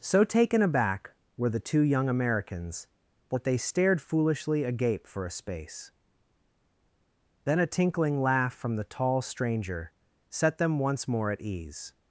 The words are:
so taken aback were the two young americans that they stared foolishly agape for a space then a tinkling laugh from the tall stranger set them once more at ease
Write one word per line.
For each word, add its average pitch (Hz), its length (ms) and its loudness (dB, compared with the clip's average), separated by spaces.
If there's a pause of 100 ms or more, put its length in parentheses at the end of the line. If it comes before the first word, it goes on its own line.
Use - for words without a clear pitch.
so 196 200 4
taken 226 400 4
aback 120 480 0 (260)
were 117 140 0
the 113 80 -2
two 151 220 2
young 135 280 2
americans 104 800 -2 (420)
that 127 140 -2
they 131 120 2
stared 180 460 2
foolishly 156 640 0
agape 120 420 0
for 95 220 -6
a 87 40 -8
space - 600 -12 (1500)
then 151 140 0
a 175 80 2
tinkling 160 520 0
laugh 131 320 2
from 117 260 -4
the 107 60 -4
tall 131 380 -2
stranger 101 720 -4 (340)
set - 300 -2
them 160 220 0
once 135 280 -2
more 110 220 0
at 104 100 -4
ease 85 540 -10 (160)